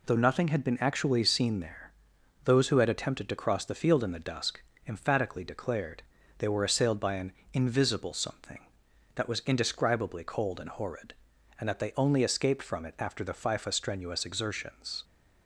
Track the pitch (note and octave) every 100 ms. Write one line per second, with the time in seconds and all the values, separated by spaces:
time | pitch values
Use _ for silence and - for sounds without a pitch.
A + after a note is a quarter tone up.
0 | - A#2 B2 D#3 F3 D3+ B2+ A#2+ C3 -
1 | D3 B2 G#2 - A#2+ G#2 D#2+ - - _
2 | _ _ _ _ - B2+ C3 C3+ A2+ A2+
3 | - C3+ G2+ G#2+ - G2 - G2+ D#3+ D#3
4 | G#2 E2 D#2+ D#2+ - - - _ - G#2+
5 | - C3+ B2 - F2 - - A2+ D#2+ D#2+
6 | - _ _ - G#2+ G#2 G2+ - A#2+ G#2
7 | G2 F#2+ F#2 - - C3+ B2+ B2 C3+ G2+
8 | F2+ - - - - - - _ _ _
9 | _ - A#2+ A2 - B2+ A2+ - A#2 A#2
10 | G2 E2+ D#2+ - G2+ F2 E2 - G2+ D2+
11 | - - _ _ _ - A2 G2 G#2+ -
12 | C3+ C#3+ A#2 - C3+ C3+ - F2 E2 -
13 | G#2 - F#2 - A#2+ A2 - - - G2
14 | F2 E2+ F2 F#2 G#2+ - - - - -
15 | - _ _ _